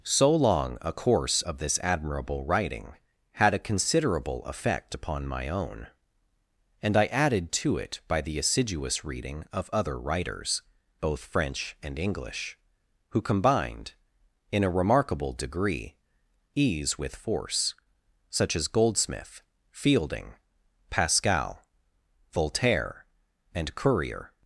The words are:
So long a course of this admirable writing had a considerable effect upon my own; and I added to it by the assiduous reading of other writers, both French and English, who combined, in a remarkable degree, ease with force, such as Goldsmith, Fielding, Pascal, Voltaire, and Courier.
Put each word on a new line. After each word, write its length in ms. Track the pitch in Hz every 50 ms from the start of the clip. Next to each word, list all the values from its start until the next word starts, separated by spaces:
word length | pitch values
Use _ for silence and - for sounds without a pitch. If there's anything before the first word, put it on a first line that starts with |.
| _
So 320 | - - - 135 143 160
long 420 | 165 139 113 92 76 67 64 62 -
a 100 | - 87
course 500 | - - - 131 117 82 67 - - -
of 160 | - 85 76
this 220 | 69 76 73 - - -
admirable 640 | 90 90 80 76 76 71 69 65 - 71 67 67
writing 480 | 73 87 104 101 76 - 55 50 - - _ _ _ _ _ _ _ _
had 200 | - 110 104 98
a 120 | 98 -
considerable 800 | - 107 92 - - - 160 156 123 90 76 69 69 65 62 -
effect 500 | 64 - - - 123 92 60 _ _ -
upon 340 | - - - 76 71 69
my 220 | 69 65 64 65 69
own; 380 | 85 98 85 - - 53 57 - _ _ _ _ _ _ _ _ _ _ _ _ _ _ _ _ _ _
and 140 | - 107 101
I 120 | 107 107
added 440 | - - 131 151 147 123 98 85 85 - - -
to 160 | 151 101 67
it 220 | - - - - _
by 140 | _ 82 78
the 160 | 69 78 76
assiduous 680 | 73 - - - - 127 110 90 76 67 64 - - -
reading 420 | 80 67 62 64 65 71 78 - _
of 200 | - 98 92 - -
other 260 | 107 95 78 65 62
writers, 640 | 60 69 80 90 85 - 50 50 50 - - - _ _ _ _ _ _ _ _
both 200 | - 78 76 -
French 560 | - - - 92 78 69 65 - - - - _
and 160 | - 73 69
English, 600 | 71 90 104 95 - 64 - - - - - - _ _ _ _ _ _ _ _ _ _ _
who 120 | - 113 -
combined, 720 | - 107 98 98 131 143 110 69 60 57 - - - - _ _ _ _ _ _ _ _ _ _ _
in 120 | - 104 98
a 60 | 92
remarkable 640 | 85 92 90 101 120 139 135 - - 71 73 67 64
degree, 640 | - 71 67 73 85 98 104 80 60 53 - _ _ _ _ _ _ _ _ _ _ _ _ _
ease 440 | 143 143 127 85 76 71 69 - -
with 160 | 71 65 -
force, 580 | - - - 104 78 50 - - - - - - _ _ _ _ _ _ _ _ _ _ _
such 260 | - - 104 - -
as 120 | 85 73
Goldsmith, 760 | - - 113 113 117 107 - - - 65 - - - - - _ _ _ _ _ _
Fielding, 640 | _ - - 143 139 113 78 69 - 52 50 52 - _ _ _ _ _ _ _ _ _ _ _
Pascal, 720 | - - 87 80 - - - 104 95 78 62 50 - - _ _ _ _ _ _ _ _ _ _ _ _ _ _ -
Voltaire, 760 | 90 80 76 - - 123 123 107 73 58 - - - - _ _ _ _ _ _ _ _ _ -
and 180 | 90 80 76 -
Courier. 560 | - - 139 127 92 71 62 53 50 50 - _ _ _